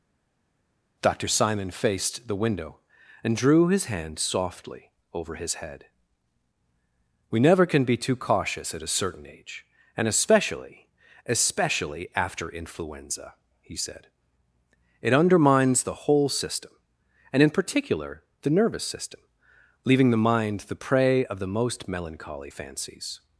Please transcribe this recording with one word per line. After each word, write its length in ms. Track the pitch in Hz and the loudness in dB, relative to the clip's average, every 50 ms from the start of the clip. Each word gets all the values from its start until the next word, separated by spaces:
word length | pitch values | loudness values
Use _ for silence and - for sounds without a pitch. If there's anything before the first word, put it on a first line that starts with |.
| _ _ _ _ _ _ _ _ _ _ _ _ _ _ _ _ _ _ _ _ | _ _ _ _ _ _ _ _ _ _ _ _ _ _ _ _ _ _ _ _
Doctor 280 | - 101 - - - 90 | 0 0 0 0 -4 -4
Simon 420 | - - 120 107 107 104 98 92 | 0 0 0 0 0 -2 -6 -8
faced 560 | 85 - - 113 98 92 - - - - - | -6 -2 0 0 0 0 -4 -6 -6 -8 -8
the 80 | 117 104 | -6 -4
window, 460 | 95 110 113 104 85 80 73 - _ _ _ _ _ _ _ - - | -2 -2 -2 -2 -4 -8 -12 -14 _ _ _ _ _ _ _ -20 -6
and 140 | - 113 117 | -2 -2 -2
drew 320 | 107 120 139 151 165 175 170 | 2 4 6 6 6 6 4
his 160 | 190 196 - | 2 0 -2
hand 340 | 117 107 87 78 80 78 - | -4 -6 -6 -6 -8 -8 -6
softly 720 | - - - 98 92 87 - - - - 67 - _ _ _ _ _ _ | -6 -2 -2 -2 -2 -2 -6 -12 -16 -16 -16 -16 _ _ _ _ _ _
over 240 | - 85 80 82 80 | -10 -8 -8 -8 -10
his 180 | 76 85 82 - | -10 -8 -8 -8
head. 320 | - 85 80 71 67 - _ _ _ _ _ _ _ _ _ _ _ _ _ _ _ _ _ _ _ _ _ _ _ _ _ _ _ _ _ | -8 -10 -14 -14 -16 -20 _ _ _ _ _ _ _ _ _ _ _ _ _ _ _ _ _ _ _ _ _ _ _ _ _ _ _ _ _
'We 100 | - 113 | 0 4
never 260 | 123 160 190 185 180 | 6 6 6 6 4
can 180 | 165 - 147 127 | 4 4 2 2
be 120 | 120 123 | 2 0
too 200 | 113 - - 127 | 0 0 -4 -4
cautious 580 | 123 - - 113 95 85 - - - 76 - - | -4 0 0 0 0 0 -4 -8 -8 -8 -10 -10
at 80 | 80 | -8
a 100 | 78 80 | -6 -4
certain 320 | - - 101 92 80 76 73 | -4 -2 -2 -4 -6 -8 -20
age, 400 | 69 - - _ - - - _ _ _ _ _ _ _ | -20 -20 -20 _ -18 -18 -18 _ _ _ _ _ _ _
and 120 | - 110 110 | -2 -2 0
especially 760 | 104 - - - 220 208 - - 82 65 64 - - - _ _ _ _ _ _ _ - _ - | 0 -2 4 4 4 4 4 0 -6 -10 -12 -16 -20 -20 _ _ _ _ _ _ _ -16 _ -4
especially 800 | 120 - - - - - 185 151 - - 87 76 73 82 90 - _ | -2 0 0 0 0 -2 -2 -2 -2 -4 -4 -6 -8 -10 -12 -6 _
after 340 | 101 90 87 - - 85 82 | -2 -2 -2 -4 -10 -10 -10
influenza,' 880 | 82 82 82 - - - 85 78 76 69 69 69 - - - - _ _ _ _ _ _ | -10 -12 -12 -12 -10 -10 -10 -10 -10 -14 -10 -12 -12 -12 -12 -20 _ _ _ _ _ _
he 160 | _ _ 87 | _ _ -10
said. 300 | - - - - - _ _ _ _ _ _ _ _ _ _ _ _ _ _ _ _ _ _ _ _ | -10 -8 -10 -10 -18 _ _ _ _ _ _ _ _ _ _ _ _ _ _ _ _ _ _ _ _
'It 100 | - 117 | 0 2
undermines 680 | 120 143 165 185 185 175 147 139 135 131 131 131 127 - | 4 4 6 6 6 6 6 6 6 6 6 4 2 2
the 260 | - - - - - - | 0 -4 -8 -4 0 2
whole 180 | 147 147 143 | 2 4 2
system, 460 | 135 - - - - - - - - _ _ _ _ _ _ _ _ _ _ _ _ - | 0 -2 -4 -6 -6 -8 -10 -10 -14 _ _ _ _ _ _ _ _ _ _ _ _ 4
and 80 | 131 | 6
in 80 | 147 151 | 6 6
particular 760 | - - 185 - - 285 277 - 107 78 73 71 71 78 _ _ _ _ | 6 0 -2 0 -4 -4 -2 -2 -4 -4 -4 -10 -12 -16 _ _ _ _
the 80 | - 143 | -2 2
nervous 340 | 156 190 226 202 - - | 2 2 2 2 -2 -4
system; 380 | - - - - - - - _ _ _ _ _ _ _ _ _ _ _ _ _ _ | -8 -8 -8 -10 -12 -14 -14 _ _ _ _ _ _ _ _ _ _ _ _ _ _
leaving 240 | 123 131 131 135 127 | 2 4 6 6 4
the 140 | 117 110 110 | 6 4 4
mind 360 | 113 117 113 110 104 104 98 | 4 4 2 0 -2 -4 -6
the 140 | - - - | -8 -10 -12
prey 520 | - - - 139 131 131 131 131 131 127 | -12 -2 0 2 2 4 4 2 2 0
of 120 | - 104 95 | -2 -6 -8
the 80 | 98 | -6
most 400 | 95 98 110 120 120 - - - | -4 -2 -2 -2 -2 -4 -8 -8
melancholy 640 | - 92 87 87 80 80 76 - 80 76 71 71 73 | -8 -6 -6 -6 -10 -12 -14 -14 -14 -12 -12 -12 -14
fancies. 720 | - - 76 69 69 - - - - - - - - - _ _ _ | -14 -14 -14 -12 -12 -12 -12 -12 -14 -14 -14 -14 -14 -16 _ _ _